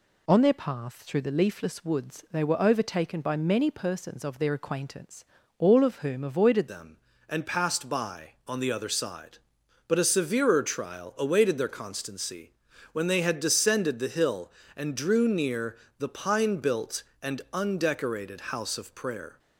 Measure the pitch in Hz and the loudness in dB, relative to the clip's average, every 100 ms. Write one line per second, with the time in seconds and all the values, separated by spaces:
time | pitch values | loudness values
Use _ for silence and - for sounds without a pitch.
0 | _ _ - 196 285 277 - 123 120 - | _ _ 4 6 6 4 -4 -6 -8 -12
1 | - 147 135 143 202 - 185 - 165 151 | -4 -2 0 2 2 0 -6 -6 -2 -2
2 | 123 - - 160 151 165 196 226 214 185 | -2 -18 -6 -2 0 4 4 4 2 0
3 | 165 165 151 151 160 214 302 - 180 185 | -2 -2 -2 0 2 2 2 0 -4 -4
4 | - - 147 127 151 147 - 135 135 - | -8 -8 -10 -2 -2 -2 -4 -8 -8 -12
5 | - - _ _ _ _ 175 247 190 - | -18 -20 _ _ _ _ 8 8 6 0
6 | 143 127 139 143 220 220 143 92 82 80 | -6 -4 -4 4 4 4 0 -10 -16 -20
7 | _ _ - 160 151 175 175 - 127 135 | _ _ -6 -6 -2 0 0 -2 -4 -4
8 | 110 87 78 _ - 127 127 110 104 - | -4 -8 -18 _ -10 -4 -2 -2 -4 -4
9 | 110 82 78 - _ _ _ _ - 165 | -6 -12 -16 -20 _ _ _ _ -2 2
10 | 170 190 160 233 277 160 - - 92 90 | 4 2 2 2 4 4 2 -6 -8 -10
11 | 90 - 139 180 220 139 123 - 107 98 | -12 -6 0 4 2 2 -4 -6 -10 -10
12 | - 98 - 87 80 _ _ - - 156 | -12 -10 -10 -10 -18 _ _ -20 -10 -4
13 | 170 185 170 156 156 - 214 220 160 120 | 0 2 2 0 2 2 4 2 0 -2
14 | 131 165 156 98 87 - - - 147 123 | -4 2 0 0 -10 -18 -20 -8 -6 -4
15 | 156 226 233 190 139 120 113 - - _ | 2 4 4 2 0 -2 -6 -10 -20 _
16 | 135 - 190 214 220 185 135 113 - - | -8 -6 0 2 2 2 0 0 -4 -10
17 | - _ 139 135 - 180 202 190 160 143 | -12 _ -8 -8 -6 -4 -2 0 0 0
18 | 127 107 98 98 - 123 104 - - - | -2 -4 -8 -12 -8 -6 -4 -8 -10 -8
19 | 131 110 80 - _ | -8 -8 -12 -18 _